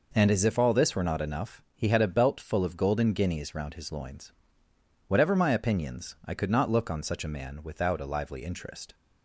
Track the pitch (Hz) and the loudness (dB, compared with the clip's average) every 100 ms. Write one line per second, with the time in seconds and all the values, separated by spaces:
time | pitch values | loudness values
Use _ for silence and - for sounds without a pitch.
0 | _ 110 104 101 107 - 123 113 156 - | _ 2 4 4 2 2 4 4 2 0
1 | 87 80 76 73 110 - _ _ 107 113 | -2 -2 -2 -4 -8 -12 _ _ 2 2
2 | 107 95 127 - - 107 90 90 98 107 | 2 4 2 0 -4 0 0 0 2 4
3 | 113 98 95 80 73 78 73 80 78 76 | 2 2 0 0 -6 -8 -8 -10 -10 -8
4 | 67 73 - _ _ _ _ _ _ _ | -10 -14 -18 _ _ _ _ _ _ _
5 | _ 98 156 190 165 117 120 101 71 62 | _ 4 4 4 2 2 2 0 -2 -8
6 | - - - 85 95 117 135 113 - 80 | -12 -16 -10 -4 0 2 2 0 0 -6
7 | - 87 80 73 67 73 78 - 87 82 | -4 -6 -4 -6 -8 -10 -12 -2 0 0
8 | 69 73 71 67 82 87 - - - _ | -2 -4 -4 -8 -8 -8 -10 -16 -18 _
9 | _ _ | _ _